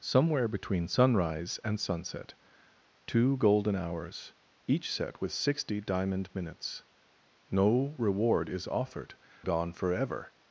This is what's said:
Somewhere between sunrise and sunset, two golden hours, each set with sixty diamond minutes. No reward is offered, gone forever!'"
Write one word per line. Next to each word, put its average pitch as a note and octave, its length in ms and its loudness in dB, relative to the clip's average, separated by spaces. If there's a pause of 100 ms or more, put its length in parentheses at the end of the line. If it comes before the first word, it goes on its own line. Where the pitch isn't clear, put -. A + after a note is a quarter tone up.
Somewhere C#3 440 2
between F#2+ 400 -2
sunrise F2+ 760 2
and G#2+ 160 -2
sunset, F2 540 -6 (720)
two B2+ 320 2
golden G#2 380 4
hours, E2+ 580 -6 (320)
each - 260 -2
set - 300 -6
with F#2 100 -4
sixty C#3+ 480 -2
diamond F#2+ 540 -2
minutes. - 520 -8 (680)
No A#2+ 480 4
reward G2+ 500 2
is F2 180 -6
offered, F#2+ 460 -4 (280)
gone E2+ 320 0
forever!'" F#2 600 -2 (180)